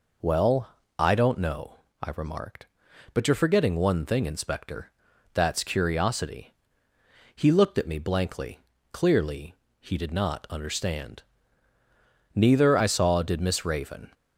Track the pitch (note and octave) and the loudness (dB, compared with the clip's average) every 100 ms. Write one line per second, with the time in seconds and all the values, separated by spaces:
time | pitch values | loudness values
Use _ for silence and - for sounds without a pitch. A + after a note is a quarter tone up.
0 | _ _ E2+ D#2+ G#2+ C3 A#2 _ _ - | _ _ -2 2 2 0 -4 _ _ -2
1 | E2 G#2+ A#2+ A#2+ E2+ C#2+ - - _ _ | 2 4 2 2 -2 -4 -10 -18 _ _
2 | - D#2+ D#2 D#2+ - - - _ _ - | -8 -6 -8 -8 -10 -14 -20 _ _ -20
3 | - - C3 C#3 D#3+ G3+ C3 E2+ F#2+ F2 | -4 -2 2 2 4 2 2 2 2 2
4 | D#2 A#2+ D#2 D2+ - C#2+ - - - _ | 0 -2 -2 -6 -6 -8 -8 -14 -14 _
5 | _ _ _ - E2 - - F#2+ E2+ E2 | _ _ _ 0 0 0 -2 0 2 2
6 | F#2+ - D2 - - _ _ _ _ _ | 0 -2 -6 -10 -18 _ _ _ _ _
7 | _ _ - - D3 F3 G3 - D#2 D#2 | _ _ -20 0 4 6 4 2 -4 -6
8 | D#2 F#2 F2+ - C2+ - _ _ _ - | 0 0 0 -4 -12 -12 _ _ _ -2
9 | F3+ C#3 D2+ C#2+ D2+ _ _ _ - F2 | 2 2 0 -8 -12 _ _ _ -6 -4
10 | D#2+ F2 F#2+ - - D#2 D2+ - F#2 D2+ | -2 -2 -2 -4 -10 -10 -8 -6 -4 -6
11 | C2+ - _ _ _ _ _ _ _ _ | -8 -18 _ _ _ _ _ _ _ _
12 | _ _ _ G2+ A2+ C3 C#3+ C3 G#2+ - | _ _ _ 2 4 6 4 4 2 2
13 | F2+ F2 E2 E2+ F2+ F2+ E2+ D2+ C#2 - | 2 2 0 -2 0 -2 -4 -6 -6 -14
14 | - _ _ | -18 _ _